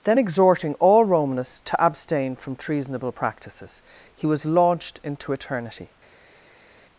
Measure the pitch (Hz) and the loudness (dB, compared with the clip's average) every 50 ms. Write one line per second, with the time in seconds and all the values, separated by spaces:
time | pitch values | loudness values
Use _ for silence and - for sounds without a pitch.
0 | _ 208 226 269 247 190 151 185 190 185 180 - 170 151 147 - - 185 208 226 | _ 2 2 2 2 2 2 4 6 6 6 4 0 -6 -2 2 4 6 6 6
1 | 226 202 180 160 147 135 131 127 127 - - - _ - - - 165 170 151 - | 6 4 2 2 2 0 -2 -4 -4 -6 -8 -10 _ -4 -2 2 2 0 0 -2
2 | - - 165 143 135 131 127 - - 139 127 - - - 156 147 135 135 135 120 | -6 -4 -2 -2 -2 -4 -6 -10 -10 -12 -10 -10 -6 -4 -4 -4 -4 -6 -8 -6
3 | 127 123 - - 135 113 - - - - - - 101 92 - - _ - - - | -6 -8 -6 -4 -4 -4 -4 -8 -14 -12 -12 -12 -10 -12 -14 -14 _ -20 -20 -20
4 | - - _ - - 156 151 143 - 156 160 175 175 175 175 160 - - - - | -20 -20 _ -4 -2 -2 -2 -2 -2 0 2 4 4 4 2 0 -4 -10 -10 -10
5 | - 151 143 - - - 135 - - - 135 123 120 110 - - 87 - _ _ | -10 -10 -10 -8 -6 -6 -6 -6 -6 -6 -6 -8 -8 -10 -14 -16 -18 -18 _ _
6 | _ _ _ _ - _ - - _ _ _ _ - _ _ - _ _ _ | _ _ _ _ -20 _ -20 -20 _ _ _ _ -20 _ _ -20 _ _ _